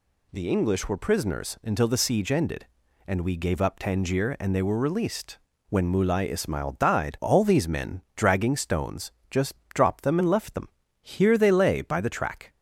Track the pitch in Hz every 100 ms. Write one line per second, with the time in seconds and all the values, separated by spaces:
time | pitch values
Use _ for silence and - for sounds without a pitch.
0 | _ _ _ 95 87 196 135 95 - 98
1 | - 214 110 67 - - - 107 117 120
2 | - 113 92 143 139 - - _ _ _
3 | - 92 87 87 90 92 95 _ 104 95
4 | 90 92 110 139 98 95 95 110 143 196
5 | 214 - - - _ _ _ 98 87 92
6 | 92 90 90 78 - 76 71 67 160 156
7 | 76 - - 156 214 175 82 76 57 90
8 | _ - 104 95 117 143 - 85 60 50
9 | - _ _ 127 139 - _ - 120 -
10 | 139 170 180 208 - - - _ _ _
11 | - - 196 226 214 185 185 76 - 82
12 | 113 - - - - _